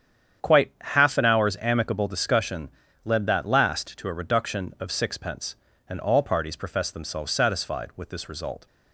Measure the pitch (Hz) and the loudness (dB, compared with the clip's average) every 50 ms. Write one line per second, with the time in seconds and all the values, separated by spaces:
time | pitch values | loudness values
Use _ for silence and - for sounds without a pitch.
0 | _ _ _ _ _ _ _ _ - - 160 147 - - _ _ - - - 143 | _ _ _ _ _ _ _ _ 4 6 6 6 6 4 _ _ -12 0 4 6
1 | 143 143 - - 120 117 113 110 107 104 101 - 113 117 120 120 110 - 110 95 | 6 6 6 4 4 6 6 6 4 2 2 0 -2 0 2 2 2 0 0 -2
2 | 104 98 101 - - - 127 113 107 - 95 80 76 67 _ _ _ _ _ _ | -2 -2 -2 -6 -2 2 2 0 2 -2 -8 -8 -10 -12 _ _ _ _ _ _
3 | _ 110 113 110 104 101 101 87 - 98 120 139 127 90 76 - - - - - | _ 0 0 0 2 0 0 0 0 2 2 2 2 2 0 -6 -8 -10 -14 -8
4 | - 98 85 85 87 85 117 113 - - - 101 92 - - _ 92 92 - - | -8 -6 -6 -6 -2 0 0 0 0 -2 -6 -6 -6 -6 -8 _ -8 -6 -2 -4
5 | 117 101 - - - 90 73 65 - - - _ _ _ _ _ _ - 92 92 | -4 -4 -4 -8 -8 -8 -8 -8 -10 -14 -14 _ _ _ _ _ _ -10 -10 -6
6 | - 98 117 139 139 - 92 82 78 78 78 - - 85 - 95 90 - - 85 | 0 2 2 2 2 2 -2 -2 -2 -4 -8 -10 -10 -4 -4 -4 -4 -4 -8 -10
7 | 80 - - 78 76 - - - 127 113 98 - - - 76 65 58 - _ - | -12 -8 -8 -8 -6 -4 -2 0 0 0 0 -4 -6 -6 -6 -8 -8 -10 _ -14
8 | 87 _ - 85 - - 78 78 82 69 55 - - _ _ _ _ _ | -12 _ -10 -12 -10 -12 -12 -10 -8 -10 -10 -10 -16 _ _ _ _ _